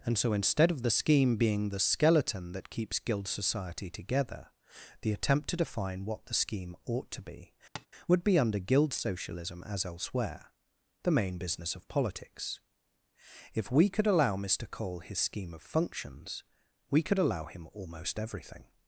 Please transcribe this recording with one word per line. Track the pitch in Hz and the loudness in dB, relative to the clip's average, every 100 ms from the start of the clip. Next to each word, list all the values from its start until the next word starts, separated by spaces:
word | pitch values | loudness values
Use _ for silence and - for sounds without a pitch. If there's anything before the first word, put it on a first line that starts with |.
And | - 117 | 0 0
so | 120 | 2
instead | 104 98 - 170 | 2 0 4 4
of | 151 | 4
the | 117 | 0
scheme | - - 147 131 | 0 4 6 6
being | 110 113 104 104 | 4 2 2 0
the | 98 | 0
skeleton | - - 151 165 - 98 87 | 0 4 6 6 2 -4 -6
that | 92 - | -8 -6
keeps | - 110 - | -6 -4 -4
guild | - 104 98 | 0 -2 -2
society | - - 110 92 - 92 | -4 -2 -2 -6 -6 -8
together, | - 90 131 127 82 - _ _ - - - | -10 -2 0 0 -6 -14 _ _ -20 -20 -4
the | 107 | -2
attempt | 104 - 143 - | 0 2 2 2
to | 165 | -2
define | 160 - 95 92 | -2 -2 -4 -4
what | 95 110 | -4 -6
the | - | -4
scheme | - - 101 90 87 | -2 -2 -4 -6 -8
ought | - 120 - | -4 -4 -4
to | - | -12
be, | 95 76 - _ - - _ - - | -10 -14 -16 _ -16 -16 _ -12 2
would | 180 | 4
be | 208 175 | 6 6
under | 117 104 | 6 2
guild | 92 131 151 | 4 4 4
socialism | - 113 92 - 87 85 87 | 0 -2 -2 -6 -6 -8 -8
as | 90 101 | -6 -4
elsewhere, | 92 85 - 123 104 76 - _ _ _ _ _ | -4 -6 -4 -2 -2 -6 -14 _ _ _ _ _
the | 180 | 2
main | 147 95 90 | 2 2 -2
business | 90 - 87 90 | -4 -4 -6 -8
of | _ | _
politics. | 147 117 - - - - - _ _ _ _ _ _ - - - | 0 0 -4 -14 -12 -10 -10 _ _ _ _ _ _ -20 -20 -6
If | 110 - | -4 2
we | 127 196 | 4 4
could | - 214 | 4 4
allow | 180 123 98 | 4 4 2
Mister | 98 - - | -2 -2 -4
Cole | - 104 87 | -6 -6 -6
his | - 98 | -6 -6
scheme | - 107 90 | -4 -4 -8
of | 82 | -10
functions | - 156 170 - - 69 90 - _ _ _ _ _ | -2 -2 -2 -6 -10 -12 -12 -12 _ _ _ _ _
we | 143 | 0
could | - 190 | 2 2
allow | 156 87 78 | 2 0 -6
him | 87 80 | -10 -12
almost | 104 90 80 80 - | -10 -8 -6 -6 -4
everything. | - 92 - - - _ | -4 -6 -10 -16 -18 _